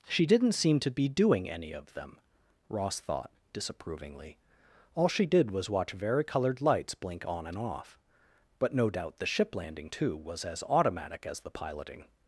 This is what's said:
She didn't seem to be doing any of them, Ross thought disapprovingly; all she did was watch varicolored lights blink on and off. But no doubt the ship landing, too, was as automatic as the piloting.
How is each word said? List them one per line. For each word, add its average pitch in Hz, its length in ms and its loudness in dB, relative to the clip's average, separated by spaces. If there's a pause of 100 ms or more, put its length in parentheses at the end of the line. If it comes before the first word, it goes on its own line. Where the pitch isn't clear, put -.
She - 180 2
didn't 233 280 6
seem 151 280 4
to 139 100 0
be 139 180 0
doing 135 400 4
any 80 220 -8
of 76 220 -12
them, - 260 -12 (500)
Ross 98 300 -2
thought - 320 -4 (220)
disapprovingly; 73 840 -10 (560)
all 165 140 2
she 202 180 2
did 156 260 6
was 95 180 -4
watch 95 240 0
varicolored 127 680 0
lights 139 340 2
blink 87 300 -8
on 85 220 -4
and 87 100 -8
off. 104 400 -8 (640)
But 127 160 0
no 120 140 4
doubt 87 280 -6
the - 80 -6
ship - 300 0
landing, 78 340 -8
too, 92 300 -2
was 80 260 -10
as 82 220 -8
automatic 87 600 0
as - 160 -8
the - 100 -14
piloting. 73 540 -10 (220)